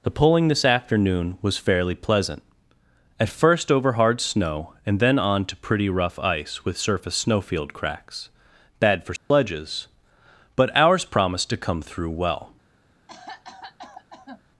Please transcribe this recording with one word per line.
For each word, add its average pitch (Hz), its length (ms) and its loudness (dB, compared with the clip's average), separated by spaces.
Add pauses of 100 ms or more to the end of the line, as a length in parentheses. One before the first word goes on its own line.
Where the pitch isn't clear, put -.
The - 80 0
pulling 160 360 4
this 147 180 0
afternoon 98 760 2
was 101 160 -2
fairly 90 340 0
pleasant; 95 480 -2 (760)
at 110 100 0
first 165 420 2
over 135 220 2
hard 117 260 2
snow, 78 540 -2 (100)
and 101 160 0
then 127 200 4
on 98 260 0
to - 100 -10
pretty 101 340 0
rough 90 280 -2
ice 82 480 -4
with 90 100 -4
surface 95 400 -4
snowfield 95 580 -2
cracks, - 560 -10 (500)
bad 98 260 2
for 92 80 -10
sledges, 101 760 -2 (680)
but 127 200 2
ours 170 300 4
promised 92 460 -2
to 123 60 -2
come 85 260 -4
through 82 260 -6
well. 82 420 -4 (2000)